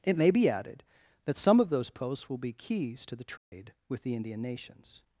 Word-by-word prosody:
It 190 -2 +2
may 160 +3 +7
be 240 +4 +5
added - - -6 0.4
that - - -2
some 205 +4 +8
of 240 -6 +4
those 130 -6 -1
posts 130 +2 -6
will 130 -2 -6
be 125 -1 -6
keys 135 - -5
to - - -10
the 125 - -13
trade 100 -2 -16
with 130 - -6
the 125 -2 -3
Indian 110 -1 -7
nations. 125 +1 -11
125 Hz, 220 wpm, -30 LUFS, 120-165 Hz, 0.4 s, some